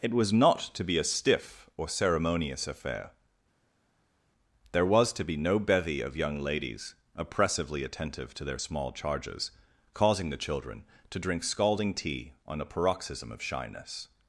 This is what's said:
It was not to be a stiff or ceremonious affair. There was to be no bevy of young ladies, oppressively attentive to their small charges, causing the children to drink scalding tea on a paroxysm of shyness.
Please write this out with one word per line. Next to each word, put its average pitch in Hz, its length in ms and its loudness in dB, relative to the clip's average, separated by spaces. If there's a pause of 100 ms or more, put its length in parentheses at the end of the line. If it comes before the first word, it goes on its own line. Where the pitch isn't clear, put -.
It 120 140 -2
was 107 180 4
not 127 400 6
to - 100 -6
be 85 140 2
a 76 60 4
stiff - 720 0
or 80 100 -4
ceremonious 82 800 0
affair. 62 440 -8 (1600)
There 87 140 4
was 110 280 6
to 92 120 -4
be 80 100 -2
no 85 240 2
bevy 90 420 2
of 67 140 -4
young 73 240 -2
ladies, 71 560 -4 (220)
oppressively 78 680 0
attentive 71 520 -6
to 73 100 -8
their 67 140 -4
small 69 340 -4
charges, 69 600 -6 (440)
causing 101 340 4
the 69 80 -4
children 64 480 -6 (240)
to 95 100 -6
drink 85 240 0
scalding 104 520 2
tea 67 400 -6 (120)
on 76 140 -6
a 73 60 -4
paroxysm 85 680 -2
of 55 80 -14
shyness. - 680 -8 (200)